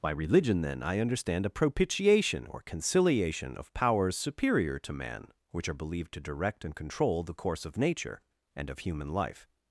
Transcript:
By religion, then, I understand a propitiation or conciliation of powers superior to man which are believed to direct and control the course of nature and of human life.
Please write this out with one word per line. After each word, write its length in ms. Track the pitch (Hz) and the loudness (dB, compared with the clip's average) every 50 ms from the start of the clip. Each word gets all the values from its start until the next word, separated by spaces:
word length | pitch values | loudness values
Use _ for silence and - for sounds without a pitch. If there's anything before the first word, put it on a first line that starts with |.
By 100 | - 78 | -2 -2
religion, 500 | 76 71 78 78 123 185 165 123 101 87 | -2 -2 2 6 6 6 6 6 4 4
then, 200 | 80 71 67 64 | 2 0 -2 -2
I 180 | 64 80 95 104 | -2 0 0 0
understand 460 | 113 120 123 123 - - 85 90 98 | 2 0 0 -2 0 0 0 0 0
a 60 | 101 | -2
propitiation 960 | - - 156 147 - - 185 - - - 196 202 208 214 196 - - 71 62 | 0 2 0 2 4 2 0 0 0 2 6 6 6 6 4 0 -4 -4 -6
or 160 | - - - - | -10 -12 -12 -10
conciliation 920 | - - 82 - - - 185 180 180 147 110 92 82 78 - - 65 60 | -8 -6 -4 -4 2 4 6 6 6 4 4 2 0 -2 -4 -6 -8 -8
of 180 | - - - _ | -10 -12 -12 _
powers 420 | - 127 120 113 101 95 92 90 | 0 2 2 4 4 4 2 0
superior 640 | - - 151 - - - 269 240 139 87 73 67 73 | -2 -6 -6 -2 0 0 2 4 2 2 2 -2 -4
to 120 | - - 73 | -6 -8 -8
man 340 | 67 65 60 57 52 - - _ _ _ _ | -6 -6 -8 -8 -10 -12 -16 _ _ _ _
which 160 | - 87 - | -6 -6 -4
are 60 | - 76 | -4 -6
believed 400 | 67 78 78 87 85 80 - - | -6 -6 -4 -4 -4 -6 -6 -10
to 60 | - | -12
direct 440 | 73 76 71 71 90 104 - _ | -8 -8 -4 -2 -2 -2 -2 _
and 120 | - 82 76 | -10 -10 -8
control 480 | - 78 73 - - 156 120 85 85 | -8 -10 -10 -2 0 0 2 2 0
the 100 | 85 85 | -2 -6
course 320 | 85 - - 92 82 - - | -8 -4 -4 -4 -4 -4 -6
of 120 | 82 73 | -8 -2
nature 440 | 104 131 170 165 - - 55 - - _ _ _ _ _ _ _ | 0 0 0 0 -2 -6 -10 -10 -12 _ _ _ _ _ _ _
and 140 | - 71 69 | -8 -8 -8
of 120 | 67 - | -8 -6
human 280 | - 92 82 73 73 73 | -4 -4 -4 -4 -4 -2
life. 380 | 80 98 90 - - - - _ _ _ _ _ | -2 -2 -2 -2 -6 -14 -20 _ _ _ _ _